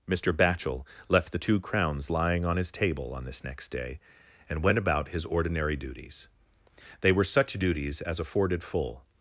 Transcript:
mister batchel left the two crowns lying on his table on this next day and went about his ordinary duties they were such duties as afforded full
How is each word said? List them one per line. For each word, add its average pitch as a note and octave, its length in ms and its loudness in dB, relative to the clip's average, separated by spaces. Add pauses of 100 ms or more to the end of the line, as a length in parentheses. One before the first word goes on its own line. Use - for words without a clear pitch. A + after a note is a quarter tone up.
mister F2+ 260 0
batchel D#2 520 2 (240)
left - 220 4
the - 80 -4
two G#2 220 2
crowns D#2 520 -2
lying E2+ 360 2
on E2+ 120 0
his F2+ 140 -2
table C#2 420 -2
on B1+ 120 -8
this B1+ 180 -6
next C2 260 -10
day B1+ 300 -8 (480)
and D#2+ 160 -4
went G2 140 6
about D#2 320 0
his E2+ 160 -2
ordinary E2 500 0
duties - 540 -12 (720)
they F#2+ 100 6
were F#2+ 120 6
such - 300 4
duties D2 500 0
as - 160 -2
afforded F2+ 440 0
full B1+ 420 -4 (160)